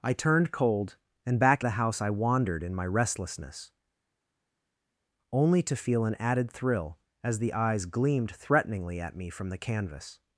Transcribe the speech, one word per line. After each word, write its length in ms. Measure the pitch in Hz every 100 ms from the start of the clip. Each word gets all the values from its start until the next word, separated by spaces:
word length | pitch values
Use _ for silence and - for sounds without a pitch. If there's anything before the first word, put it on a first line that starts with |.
I 100 | 123
turned 380 | 127 160 160 170
cold, 460 | - 120 104 98 - _ _ -
and 120 | 123
back 240 | 131 143
the 100 | 123
house 300 | 107 113 110
I 80 | 104
wandered 540 | 104 117 127 107 82
in 120 | 87
my 100 | 92
restlessness, 840 | 90 104 120 - 90 - 69 - - _ _ _ _ _ _ _ _ _ _ _ _ _ _ _ _
only 320 | 131 156 180
to 140 | 170 139
feel 300 | - 117 110
an 100 | 110
added 340 | 117 123 120
thrill 520 | - 127 113 78 82 _ _
as 160 | 120 107
the 140 | 117
eyes 320 | 110 113 110 90
gleamed 500 | 117 139 139 113 -
threateningly 680 | - 147 - 101 87 87
at 140 | 85 90
me 140 | 90
from 200 | - 95
the 80 | 92
canvas. 640 | - 110 95 71 - - _